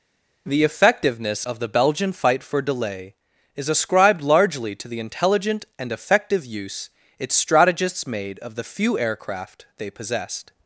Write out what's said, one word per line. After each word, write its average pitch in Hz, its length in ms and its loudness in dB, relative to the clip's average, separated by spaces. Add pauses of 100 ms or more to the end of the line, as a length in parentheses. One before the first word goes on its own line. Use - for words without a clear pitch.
(460)
The 143 160 2
effectiveness 123 800 2
of 117 220 -8
the 117 80 -4
Belgian 151 440 2
fight 131 300 0
for - 180 -2
delay 107 540 -6 (400)
is 139 140 -6
ascribed 185 540 4
largely 143 520 2
to - 140 -14
the 117 100 -6
intelligent 196 680 -2 (120)
and 110 140 -6
effective 196 520 0
use 104 460 -10 (300)
its 131 160 -4
strategists 175 720 2
made 98 320 -6
of 113 160 -12
the 117 80 -6
few 220 340 -2
aircraft 104 680 -6 (120)
they 104 100 -6
possessed. 104 640 -8 (140)